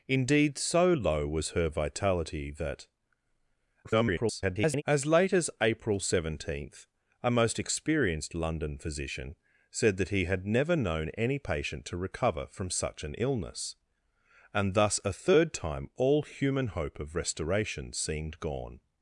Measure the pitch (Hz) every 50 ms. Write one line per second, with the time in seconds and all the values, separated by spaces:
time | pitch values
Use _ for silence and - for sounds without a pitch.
0 | _ - 135 131 127 120 147 147 147 151 139 - - - - 170 180 185 175 143
1 | 98 80 78 76 73 73 76 80 78 - - 92 82 78 76 82 76 71 _ -
2 | 101 98 92 87 80 - - 76 71 71 71 - 82 71 67 - - _ _ _
3 | _ _ _ _ _ _ _ _ _ _ _ _ _ _ _ _ _ - - 110
4 | 117 110 87 80 120 107 - - - 95 90 95 104 156 139 143 - - 147 143
5 | 127 151 160 165 190 185 202 180 160 - - _ 110 113 113 - - 113 104 98
6 | - - 107 92 80 80 78 73 - - 76 71 71 64 - - - _ _ _
7 | _ _ _ _ - 123 120 120 117 110 - - - - - - _ 151 156 156
8 | 127 92 78 78 - - - 85 80 80 82 78 78 76 73 69 - 85 73 71
9 | 69 65 - - 64 67 82 _ _ _ _ _ _ _ - - 123 110 98 92
10 | 95 - 104 95 87 85 95 90 92 101 107 123 143 160 175 165 117 87 80 80
11 | 78 78 - - 113 123 143 139 - - 82 73 71 - - 69 - - - 87
12 | 92 95 - - - 117 87 73 65 - - - 98 90 - - - 67 - -
13 | - 76 71 - 117 135 139 113 80 60 - - - - - _ _ _ _ _
14 | _ _ _ _ _ _ _ _ _ _ - 104 98 98 92 107 104 104 - -
15 | - 101 92 - - - 185 156 170 160 - - - 82 71 69 69 - _ -
16 | 127 135 147 151 143 - - - 139 139 135 135 131 110 - 90 76 71 _ -
17 | 76 73 85 85 73 - - - 80 76 95 107 107 - - - 67 62 - -
18 | - - 78 76 78 78 76 _ - 80 69 64 60 58 60 - _ _ _ _